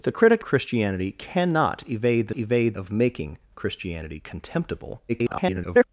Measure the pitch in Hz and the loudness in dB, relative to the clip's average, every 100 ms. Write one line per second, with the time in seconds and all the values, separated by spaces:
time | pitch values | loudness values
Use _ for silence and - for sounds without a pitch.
0 | - - 226 226 - 135 - 120 104 95 | -2 6 6 6 4 0 2 0 2 2
1 | 95 - - 180 180 160 127 - - 113 | -2 -4 -4 0 2 2 2 -2 -6 0
2 | 120 117 110 131 107 120 117 101 92 104 | 2 2 0 -4 0 2 2 0 -4 2
3 | 123 - 76 82 _ - 101 - 92 82 | 2 0 -10 -10 _ -6 -6 -4 -8 -8
4 | 80 78 - 87 - 170 170 - - - | -8 -12 -12 -12 -6 -4 -4 -8 -10 -14
5 | - 117 120 - 185 190 170 233 254 | -6 -2 -2 0 -2 -2 -4 -6 -6